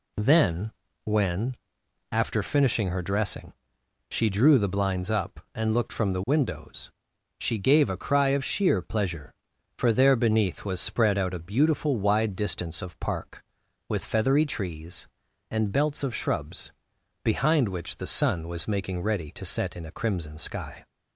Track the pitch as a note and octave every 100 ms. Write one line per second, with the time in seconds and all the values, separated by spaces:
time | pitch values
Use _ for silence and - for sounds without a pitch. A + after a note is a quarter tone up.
0 | _ - G#2+ E3 G#2 E2+ G#2+ _ _ _
1 | - G#2+ F#2+ F2+ A#2+ B2+ _ _ _ _
2 | _ A2+ A#2 A2 - C#3+ C#3 - F#2+ F2+
3 | F2+ G2+ G#2 - E2+ - _ _ _ _
4 | _ - A2+ G2 C#3 C3+ G2 G2 G2 F#2
5 | F2+ G#2+ F2 - _ - A2 A2 A#2 -
6 | G2+ F#2 G2+ D#3 G#2 D2 - - - _
7 | _ _ _ _ - A2+ B2+ D3+ B2+ -
8 | - C#3+ C#3 C#3 - - G3 G#2 - A2+
9 | G2 D#2+ C#2 _ _ _ _ - B2 A2
10 | C3+ B2+ A#2 A2 G2 - G#2 F#2 - -
11 | A2 G2 F#2 F2 E2+ G#2+ D#3+ D3+ D3+ A#2+
12 | G2 G#2+ A2+ F#2+ G#2 - E2+ - F2+ -
13 | - F2 - - _ _ _ _ _ G#2
14 | - A2+ A2+ C#3+ D3+ - F#2 D#2 E2 -
15 | - _ _ _ _ A2 G#2 A#2+ D3+ D3
16 | C3+ - - G2 D2 - - _ _ _
17 | _ _ A2+ - C#3+ D#3+ G#2+ F#2 - -
18 | F#2 - C#3 F2 E2 E2+ - G2+ F#2+ F2+
19 | G2 G#2 D#2 - F#2 - F#2+ F2+ E2 -
20 | A2+ F#2 D#2 D2+ - G2 D#2 - - _
21 | _